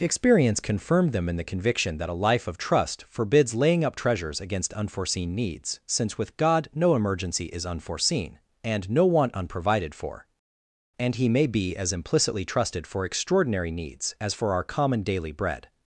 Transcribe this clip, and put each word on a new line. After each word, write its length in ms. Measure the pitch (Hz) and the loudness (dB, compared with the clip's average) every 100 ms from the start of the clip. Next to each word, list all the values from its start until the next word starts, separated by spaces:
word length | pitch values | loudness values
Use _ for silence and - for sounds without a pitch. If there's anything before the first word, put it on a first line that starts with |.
Experience 580 | 170 - 254 226 123 101 | -2 2 6 6 6 2
confirmed 520 | - 101 - 175 175 | 0 -2 2 4 4
them 180 | 107 87 | 2 0
in 60 | |
the 80 | 85 | -2
conviction 540 | 85 92 104 - - 78 | -4 0 0 0 -2 -4
that 120 | 85 | -6
a 40 | |
life 340 | 87 104 120 - | 0 2 2 0
of 100 | - | -8
trust 460 | - 156 82 - | 0 2 0 -6
forbids 500 | - - 107 143 123 | -10 -4 2 4 4
laying 300 | 113 147 170 | 2 2 2
up 120 | 147 | 0
treasures 460 | - 123 107 80 71 | 0 -2 0 -2 -6
against 320 | 92 95 - | -4 -4 -4
unforeseen 600 | 107 104 - 92 95 87 | -4 -6 -4 -4 -2 -2
needs, 440 | 95 110 78 - - | -2 -4 -4 -8 -10
since 320 | - - 110 - | -4 -2 -2 -2
with 180 | 107 - | -6 0
God 320 | 156 165 143 | 2 2 0
no 220 | 151 175 | 0 4
emergency 500 | 135 101 92 92 - | 4 2 0 -4 -4
is 220 | 90 87 87 | -6 -6 -6
unforeseen 720 | 82 - 80 - 156 76 - _ _ | -6 -6 -2 0 0 -4 -12 _ _
and 260 | 117 107 92 | -4 -4 0
no 160 | 123 | 2
want 260 | 185 165 127 | 4 4 2
unprovided 580 | 98 90 92 87 110 80 | -2 -6 -2 2 2 0
for; 320 | - 73 - - _ _ _ _ _ _ - | -6 -10 -10 -18 _ _ _ _ _ _ -4
and 160 | 123 | -2
He 160 | 113 123 | 2 2
may 160 | 120 | 4
be 320 | 151 107 92 87 | 4 2 0 -2
as 160 | 95 | -4
implicitly 500 | 92 - 156 - 104 | -4 0 0 2 -2
trusted 440 | 90 131 117 87 80 | -2 -2 -2 -4 -6
for 180 | 98 | -4
extraordinary 640 | 92 - - 190 147 95 85 | -2 -4 0 2 2 0 -2
needs 460 | 85 76 - - - | -4 -8 -6 -8 -4
as 140 | 107 | -6
for 200 | - 107 | -2 0
our 100 | 92 | 0
common 400 | - - 143 120 | -2 0 0 0
daily 280 | 98 95 80 | 0 -2 -4
bread. 360 | 73 92 65 - _ _ | -4 -4 -4 -10 _ _